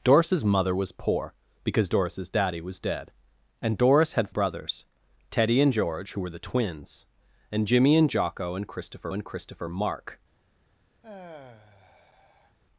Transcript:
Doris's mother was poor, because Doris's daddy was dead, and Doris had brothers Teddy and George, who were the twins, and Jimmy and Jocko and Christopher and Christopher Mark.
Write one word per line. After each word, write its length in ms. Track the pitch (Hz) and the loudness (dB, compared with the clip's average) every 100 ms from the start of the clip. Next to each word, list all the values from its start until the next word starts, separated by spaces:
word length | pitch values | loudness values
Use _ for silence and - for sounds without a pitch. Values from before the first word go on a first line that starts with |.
Doris's 400 | - 147 165 175 | 8 6 6 2
mother 320 | 107 98 92 | 2 2 2
was 160 | 92 95 | 0 -4
poor, 440 | - - 87 76 _ _ _ | -4 -2 -2 -4 _ _ _
because 240 | - 113 95 | -2 0 0
Doris's 420 | 107 87 - 90 | 0 0 -4 -4
daddy 300 | 104 95 85 | -2 -2 -4
was 200 | 85 95 | -8 -6
dead, 320 | 101 78 69 _ _ _ _ _ | -4 -6 -8 _ _ _ _ _
and 160 | 117 107 | -4 2
Doris 360 | 123 143 160 | 6 6 4
had 160 | - 104 | 0 -2
brothers 560 | - 95 85 82 - _ _ _ _ _ | -2 -2 -4 -10 -10 _ _ _ _ _
Teddy 300 | - 113 123 | 0 2 4
and 100 | 143 | 4
George, 420 | 107 90 80 98 | 2 0 -2 -6
who 80 | 101 | -6
were 80 | 90 | -6
the 100 | 85 | -8
twins, 680 | - 127 104 78 71 - - _ _ _ _ | -4 -2 -2 -6 -12 -14 -16 _ _ _ _
and 160 | 113 107 | -2 2
Jimmy 280 | 123 131 | 4 6
and 140 | 160 156 | 6 4
Jocko 460 | 104 87 - 87 | 2 -2 -4 -6
and 120 | 90 101 | -4 -6
Christopher 460 | - - - 85 | -8 -12 -10 -8
and 120 | 98 | -8
Christopher 460 | - 87 - 95 85 | -8 -10 -12 -10 -8
Mark. 500 | 90 104 73 - - _ _ _ _ _ _ _ _ 226 196 175 156 131 110 104 101 92 _ _ _ _ _ _ _ _ | -2 -2 -4 -10 -18 _ _ _ _ _ _ _ _ -20 -18 -16 -18 -18 -20 -20 _ _ _ _ _ _ _ _ _ _